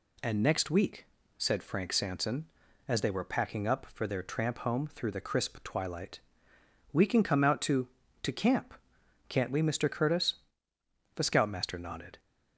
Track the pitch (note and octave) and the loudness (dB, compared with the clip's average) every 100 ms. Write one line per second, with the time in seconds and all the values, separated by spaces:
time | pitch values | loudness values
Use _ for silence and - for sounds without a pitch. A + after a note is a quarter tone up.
0 | _ _ A#2+ G#2 A#2+ D#3+ - E3 - - | _ _ -2 2 2 2 2 2 2 -4
1 | - _ _ _ - G2+ - G2 F#2 - | -20 _ _ _ -2 -2 0 -6 -2 -2
2 | G2 F2+ - C3 D#3+ _ _ _ - A2+ | -2 -4 -4 -4 -6 _ _ _ -2 0
3 | A2 F#2+ F2+ - A2 A2 G#2 C3 - - | 0 -2 -2 -2 -2 -2 0 -2 -4 -6
4 | G#2 F#2+ - - A2+ A#2+ A#2+ A#2+ D3 - | -4 -4 -6 -2 -2 -2 -2 -2 -4 -4
5 | A2+ G2 - C3 - - - G2+ F#2 E2+ | -4 -4 -2 -2 -2 -8 -8 -4 -4 -6
6 | F#2 - _ _ _ - _ _ _ C#3 | -10 -14 _ _ _ -20 _ _ _ 2
7 | G3+ A#3 G3 C#3+ C#3+ D3 - C3+ B2+ _ | 6 6 4 4 4 2 0 0 -2 _
8 | _ _ - - A3+ C4+ - - _ _ | _ _ -6 0 2 2 -2 -20 _ _
9 | _ _ _ C#3 A#2+ C#3+ D#3 - D3 - | _ _ _ 0 0 2 2 2 0 2
10 | D3+ F3 - - _ _ _ _ _ _ | 2 2 0 -4 _ _ _ _ _ _
11 | _ - D3+ C#3+ G#2+ F#2 - F2 F2 E2 | _ -4 2 2 2 -2 -6 -8 -8 -10
12 | - - _ _ _ | -12 -20 _ _ _